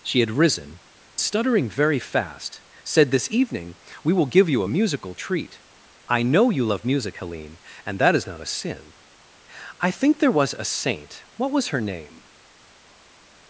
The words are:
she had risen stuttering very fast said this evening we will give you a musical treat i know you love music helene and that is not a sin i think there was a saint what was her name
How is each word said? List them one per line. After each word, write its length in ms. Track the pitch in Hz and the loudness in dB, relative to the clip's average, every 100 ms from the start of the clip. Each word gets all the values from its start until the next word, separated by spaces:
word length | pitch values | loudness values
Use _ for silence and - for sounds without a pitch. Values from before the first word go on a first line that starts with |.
she 180 | - 127 | 0 2
had 100 | 110 | 2
risen 480 | 117 165 - 71 85 - - - - | 4 2 2 -8 -18 -20 -20 -14 -8
stuttering 500 | - 208 247 226 117 | -4 0 2 2 0
very 300 | 135 151 139 | 0 0 0
fast 600 | - 131 87 69 - - - - | 0 -2 -2 -10 -16 -16 -20 -18
said 280 | - 165 143 | 0 4 4
this 180 | 127 - | 2 0
evening 480 | 226 262 104 85 85 - - | 0 0 -4 -8 -14 -20 -4
we 120 | 147 | 0
will 120 | 190 139 | 2 4
give 220 | 180 175 | 4 4
you 160 | 127 | 2
a 140 | 95 | 2
musical 400 | 143 220 151 92 | 0 0 -2 -8
treat 460 | 90 - 180 - - - - - - - | -10 -6 -6 -6 -16 -20 -20 -20 -20 -2
i 140 | 120 | 0
know 300 | 120 156 247 | 4 4 4
you 140 | 156 | 2
love 200 | 113 98 | 0 0
music 320 | 120 139 107 - | 0 -2 -2 -8
helene 420 | 90 82 76 80 - - | -10 -10 -12 -18 -20 -14
and 160 | - 98 | -10 2
that 160 | 151 | 4
is 120 | 160 - | 4 -2
not 140 | 80 | -12
a 120 | 78 | -10
sin 400 | - 175 76 73 - - - - - - - - - | -8 -8 -10 -14 -20 -20 -20 -20 -20 -20 -20 -18 -4
i 80 | 180 | -4
think 300 | - 277 311 | 2 2 4
there 200 | 285 156 | 4 4
was 140 | 139 | 0
a 120 | - | -2
saint 600 | 113 - 147 87 73 - - - | -8 -4 -4 -4 -10 -20 -20 -6
what 140 | 262 | -2
was 180 | 285 - | -2 -2
her 120 | 135 | -4
name 480 | 104 90 73 80 - - - - - - - - - - - - | -4 -6 -12 -20 -20 -20 -20 -20 -20 -20 -20 -20 -20 -20 -20 -20